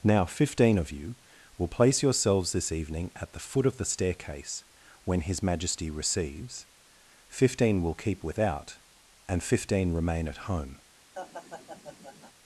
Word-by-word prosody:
Now 105 -3 +5
fifteen 120 - +4
of 80 -3 -4
you 75 +11 -10 0.4
will 90 - -1
place 125 - +4
yourselves 100 -9 +4
this 90 -3 -1
evening 80 +2 -5
at - - -11
the - - -13
foot 135 0 0
of 130 -2 +1
the - - -3
staircase 90 -2 -3 0.4
when 90 -2 0
his 95 +1 -4
majesty 90 -2 -1
receives, 75 - -3 0.6
fifteen 120 -7 +3
will 80 -2 -1
keep - - -4
without, - - -3 0.5
and - - -2
fifteen 95 -4 +1
remain 80 -1 -1
at 75 - -8
home. 70 -5 -6
90 Hz, 135 wpm, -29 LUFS, 80-115 Hz, 0.6 s, Now